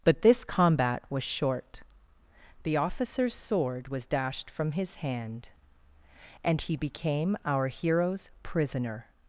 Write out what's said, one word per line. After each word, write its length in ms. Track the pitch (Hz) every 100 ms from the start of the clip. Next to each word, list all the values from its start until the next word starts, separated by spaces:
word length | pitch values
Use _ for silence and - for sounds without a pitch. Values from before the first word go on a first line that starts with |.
But 200 | - 160
this 200 | 220 240
combat 600 | - - 175 147 123 123 -
was 140 | 139
short; 580 | - - 139 127 - - - - - - - - - -
the 140 | 165 151
officer's 560 | 165 - 247 - 247
sword 560 | - - 202 127 127 131
was 160 | 135 -
dashed 440 | 143 131 - -
from 220 | - 156
his 240 | 151 185 -
hand; 540 | 143 123 113 117 - - - - - - - - - -
and 200 | - 160
he 160 | - 156
became 600 | 151 - 160 147 170 208
our 240 | 160 139 131
hero's 640 | - 165 165 175 190 - -
prisoner. 680 | - 170 143 135 120 110 - _